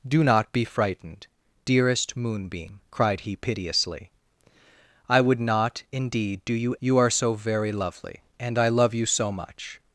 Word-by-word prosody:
"Do 155 +4 +4
not 110 -5 +4
be 120 -2 0
frightened, 95 -8 -4 0.4
dearest 125 -2 +2
Moonbeam," 100 -5 -7
cried 100 -3 0
he 100 -3 -7
piteously; 95 -7 -2 1.0
"I 125 +1 +6
would 130 0 +3
not, 115 0 0
indeed, 115 -7 -4
do 120 - -2
you 120 +2 -2
you 130 0 +2
are 125 -1 +6
so 115 -1 +2
very 105 -1 -2
lovely, 95 -4 -7 0.2
and 120 -1 -4
I 115 -1 +4
love 120 0 +3
you 115 0 -2
so 110 -1 +2
much." 100 - -11
115 Hz, 155 wpm, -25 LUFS, 105-125 Hz, 1.0 s, I